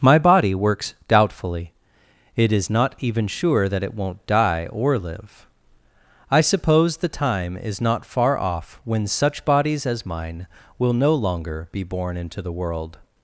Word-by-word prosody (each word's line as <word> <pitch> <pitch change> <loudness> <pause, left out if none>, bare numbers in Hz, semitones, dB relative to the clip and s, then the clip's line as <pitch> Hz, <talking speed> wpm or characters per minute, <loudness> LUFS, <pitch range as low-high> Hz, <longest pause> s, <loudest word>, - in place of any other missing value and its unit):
My 135 +4 +9
body 175 - +6
works 105 +1 -1
doubtfully, 90 -6 +2 0.7
it 115 -1 +3
is 105 -2 0
not 120 +4 +2
even 115 -4 -1
sure 110 - +1
that 95 -1 -2
it 100 - -5
won't 95 -2 -7
die 100 -7 +2
or 135 +5 +1
live. 100 +1 -10 0.8
I 145 +3 +6
suppose 160 -1 +3
the 175 - -1
time 95 -12 -3
is 105 0 -6
not 115 0 0
far 125 +2 +1
off 85 -2 -5
when 110 -2 -2
such 145 +8 0
bodies 145 0 +2
as 120 -4 -3
mine 85 0 -8 0.3
will 125 -1 +1
no 140 +6 +3
longer 85 - -4
be 100 -1 -6
born 90 0 -5
into 85 +3 -8
the 90 -3 -7
world. 80 -2 -6
105 Hz, 165 wpm, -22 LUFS, 90-130 Hz, 0.8 s, My